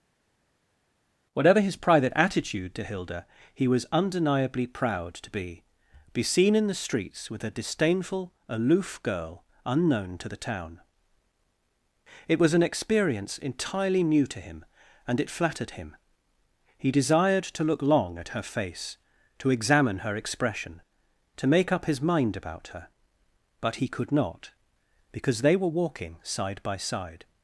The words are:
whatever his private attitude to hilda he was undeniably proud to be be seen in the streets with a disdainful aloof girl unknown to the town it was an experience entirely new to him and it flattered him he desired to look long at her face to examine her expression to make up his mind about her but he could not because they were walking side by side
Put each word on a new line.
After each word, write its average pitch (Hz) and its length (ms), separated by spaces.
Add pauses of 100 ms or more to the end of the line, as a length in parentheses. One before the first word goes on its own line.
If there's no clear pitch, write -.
(1300)
whatever 180 280
his 196 140
private 147 400
attitude 147 600
to 117 80
hilda 90 420 (280)
he 131 140
was 123 240
undeniably 147 720
proud 92 500
to - 140
be 90 340 (480)
be 120 120
seen 202 320
in 214 100
the 196 80
streets - 560
with 107 140
a 110 80
disdainful 180 800 (140)
aloof 131 560
girl 87 400 (200)
unknown 120 540
to - 100
the 98 100
town 87 420 (1500)
it 160 120
was 165 160
an 170 80
experience 165 760
entirely 185 640
new 151 240
to - 140
him 80 260 (400)
and 123 140
it 147 100
flattered 156 420
him 78 240 (840)
he 135 100
desired 160 540
to - 200
look 156 200
long 107 340
at 85 120
her 110 120
face - 560 (400)
to 131 140
examine 120 480
her 104 160
expression 101 680 (560)
to 131 100
make 180 240
up 180 140
his 139 160
mind 143 340
about 85 340
her - 180 (760)
but 113 140
he 127 120
could - 240
not 120 380 (640)
because 113 300
they 151 140
were 185 140
walking 147 540
side 98 400
by 98 140
side 90 480 (180)